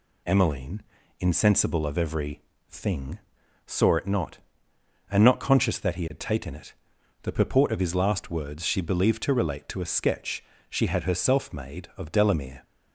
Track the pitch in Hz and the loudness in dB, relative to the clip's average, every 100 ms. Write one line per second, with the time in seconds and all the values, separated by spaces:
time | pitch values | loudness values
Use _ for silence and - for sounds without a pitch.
0 | _ _ - 98 87 67 65 101 - _ | _ _ 0 2 2 0 -8 -10 -10 _
1 | _ _ 92 82 104 98 82 80 76 76 | _ _ 0 4 4 4 2 0 0 -2
2 | 80 78 73 71 _ _ _ - 107 76 | -2 -2 -4 -8 _ _ _ -6 -4 -4
3 | 67 98 _ _ _ _ - - 104 82 | -6 -10 _ _ _ _ -14 2 2 2
4 | 98 98 80 - _ _ _ _ _ _ | 0 -4 -4 -10 _ _ _ _ _ _
5 | _ 101 113 123 - 135 123 - 98 85 | _ 6 6 6 2 2 2 -2 -4 -2
6 | 80 - - 107 - 71 - _ _ _ | -6 -6 -4 -2 -2 -10 -14 _ _ _
7 | _ _ - - 101 131 143 95 90 90 | _ _ -6 0 2 4 2 0 0 2
8 | 98 104 - 82 71 76 - - 85 90 | 0 0 -4 -6 -4 -6 -4 -4 0 2
9 | 101 110 - 127 82 71 - 95 87 - | 2 0 -2 0 0 -4 -8 -8 -4 -2
10 | 139 80 - - _ _ _ - 101 90 | -2 -2 -8 -10 _ _ _ -4 0 0
11 | 95 87 - 135 - 76 65 78 - - | 0 -2 2 0 0 -10 -10 -12 -12 -12
12 | 85 107 107 82 65 65 _ _ _ | -2 2 2 2 -4 -12 _ _ _